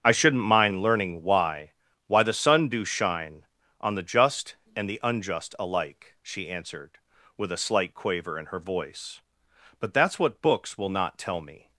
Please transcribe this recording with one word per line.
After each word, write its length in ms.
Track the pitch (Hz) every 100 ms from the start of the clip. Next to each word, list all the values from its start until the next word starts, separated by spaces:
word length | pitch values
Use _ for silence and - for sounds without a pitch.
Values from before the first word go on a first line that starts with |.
"I 80 | 117
shouldn't 320 | 113 160 131
mind 380 | 110 110 104 95
learning 400 | 107 113 92 85
why, 520 | 85 98 82 76 76 _ _ _ _
why 160 | 104
the 100 | 113
sun 360 | 107 147 156 147
do 140 | 117
shine 600 | 98 - 104 85 78 76 _ _ _ _
on 140 | 107
the 80 | 98
just 540 | 87 120 135 - - - _
and 140 | - 101
the 100 | 107
unjust 500 | 120 117 95 82 - -
alike," 560 | 92 90 76 _ - _
she 260 | - - 85
answered, 480 | 90 80 78 71 _ _ _ _ -
with 140 | 101
a 160 | 87 -
slight 260 | 107 92
quaver 460 | - 107 87 85 80
in 80 | 78
her 120 | 95
voice. 640 | 87 92 73 - - - _ _ _ _ _ _
"But 140 | 107
that's 240 | 139 160 -
what 240 | 160 -
books 380 | 160 120 - -
will 100 | 98
not 300 | 95 90 -
tell 240 | - 87
me." 260 | 73 73 _